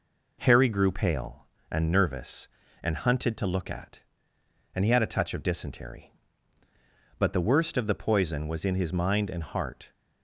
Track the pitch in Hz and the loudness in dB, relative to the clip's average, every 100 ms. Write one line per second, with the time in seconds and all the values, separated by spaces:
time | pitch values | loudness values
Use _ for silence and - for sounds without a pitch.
0 | _ _ _ _ - 123 131 101 98 - | _ _ _ _ 4 6 6 4 2 2
1 | 98 71 57 - _ _ _ 80 82 92 | 0 0 -4 -12 _ _ _ -2 2 2
2 | 87 65 - - - _ _ _ - 82 | 2 -2 -6 -6 -8 _ _ _ -6 -2
3 | 123 127 123 110 95 92 - - - - | 0 0 -2 -2 -2 -2 -4 -10 -12 -20
4 | _ _ _ _ _ _ _ - 104 120 | _ _ _ _ _ _ _ -2 2 2
5 | 110 - 90 82 90 85 73 - 60 57 | 2 -2 -2 -2 -2 -2 -4 -8 -12 -14
6 | - _ _ _ _ _ _ _ _ _ | -18 _ _ _ _ _ _ _ _ _
7 | _ _ 101 92 87 147 165 131 107 101 | _ _ 0 2 2 2 2 -2 -2 -2
8 | - 104 82 76 76 82 95 92 82 87 | 2 2 2 -2 -2 -2 0 0 0 0
9 | 90 104 101 85 80 101 69 - - _ | 0 0 -2 -4 -6 -4 -6 -8 -20 _
10 | _ _ | _ _